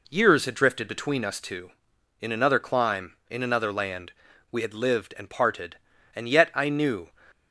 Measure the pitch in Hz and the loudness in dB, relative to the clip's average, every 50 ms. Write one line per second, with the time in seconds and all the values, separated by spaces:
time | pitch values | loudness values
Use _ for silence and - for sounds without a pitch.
0 | _ - 139 185 233 214 165 131 - 131 117 - 139 131 - - 113 98 110 - | _ -6 -2 4 6 6 6 6 4 -2 0 2 2 2 2 0 -8 -6 -6 -6
1 | - 147 143 131 110 101 - - - - 101 90 90 92 _ _ _ _ _ _ | -4 -2 -2 -2 -2 -4 -6 -8 -10 -8 -10 -10 -10 -14 _ _ _ _ _ _
2 | _ _ _ _ - 113 113 110 127 143 135 120 - - 135 127 120 113 101 95 | _ _ _ _ -6 -6 0 2 2 2 2 2 0 0 0 2 2 2 0 -4
3 | 92 85 - _ _ _ - 120 127 123 120 117 110 104 101 101 101 98 92 90 | -6 -12 -18 _ _ _ -6 -6 -2 0 0 0 0 -2 -2 -2 -4 -4 -6 -8
4 | 87 87 - _ _ - - _ _ _ - 120 110 104 107 107 120 131 123 110 | -12 -14 -20 _ _ -20 -20 _ _ _ -6 -4 -4 -4 -4 -2 0 2 2 0
5 | 98 - - - 101 - - - 127 113 - - 87 85 - - _ _ _ _ | 0 -6 -16 -16 -14 -14 -2 0 0 0 0 -2 -12 -12 -14 -20 _ _ _ _
6 | _ _ _ 113 117 117 135 156 165 - - 135 143 147 147 147 151 143 117 92 | _ _ _ -10 -4 2 4 4 4 4 2 -2 -2 0 0 0 0 0 0 -2
7 | 82 - _ _ - - _ _ _ _ | -6 -12 _ _ -20 -20 _ _ _ _